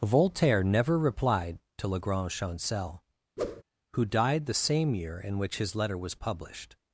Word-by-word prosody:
Voltaire 140 - +5
never 120 - +4
replied 120 - +1 0.2
to - - -4
Lagrange 95 -1 -2
Chancel, 90 0 -4 0.9
who 125 - +2
died 125 +8 +2
the - - -1
same 150 -2 +3
year 85 -5 -6
in 100 +2 -6
which 100 -1 -3
his 105 -4 -2
letter 105 -3 -1
was 90 -1 -6
published. - - -8
105 Hz, 145 wpm, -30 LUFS, 95-130 Hz, 0.9 s, Voltaire